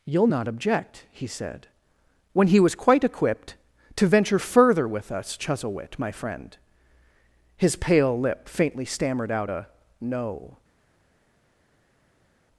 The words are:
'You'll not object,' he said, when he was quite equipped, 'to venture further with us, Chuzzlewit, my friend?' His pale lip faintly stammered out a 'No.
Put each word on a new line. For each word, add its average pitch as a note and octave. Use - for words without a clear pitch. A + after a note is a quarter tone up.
'You'll E3+
not B2+
object,' -
he C3
said, -
when G3
he G3+
was F3
quite C4
equipped, -
'to G3+
venture G3
further A3
with G#2+
us, G2
Chuzzlewit, A2+
my G#2+
friend?' E2
His F3
pale C#3
lip B2+
faintly C#3
stammered B2
out G#2
a F#2
'No. A#2